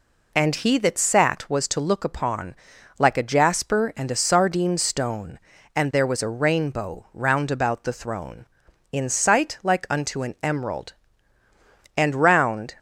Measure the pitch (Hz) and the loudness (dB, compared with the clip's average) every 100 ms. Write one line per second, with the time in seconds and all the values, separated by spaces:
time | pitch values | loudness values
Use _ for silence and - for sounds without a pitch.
0 | _ _ _ 156 151 151 226 262 202 - | _ _ _ 0 0 0 0 2 0 0
1 | - 208 160 - - 143 - - 151 196 | 2 4 4 0 -4 -4 -2 -4 -2 -2
2 | 156 - 127 107 92 - - - - _ | -2 -4 -4 -4 -8 -14 -20 -20 -20 _
3 | 139 127 120 143 156 175 - 214 226 - | 2 2 -2 2 4 2 -2 -2 -2 -4
4 | 131 123 - 175 190 175 180 175 - - | -6 -4 2 2 2 0 0 0 -2 -2
5 | 123 110 95 - _ _ _ - 143 139 | -4 -6 -10 -16 _ _ _ -2 0 0
6 | 135 127 110 117 151 165 151 131 98 78 | 0 0 -4 0 0 2 -2 -4 -8 -10
7 | - 113 131 135 143 131 123 117 - 120 | -16 -4 0 0 0 0 0 -2 -6 -8
8 | 117 107 71 58 - _ _ _ _ 139 | -8 -8 -10 -14 -20 _ _ _ _ -4
9 | 131 - - 220 311 - 190 185 - 147 | -2 0 4 4 2 -4 0 0 0 -4
10 | 143 139 127 - 151 147 120 78 - _ | -4 -6 -8 -4 -4 -4 -4 -8 -10 _
11 | _ _ _ _ _ _ _ _ _ - | _ _ _ _ _ _ _ _ _ 0
12 | 151 135 165 175 127 110 113 - | 0 4 6 6 4 -2 -10 -14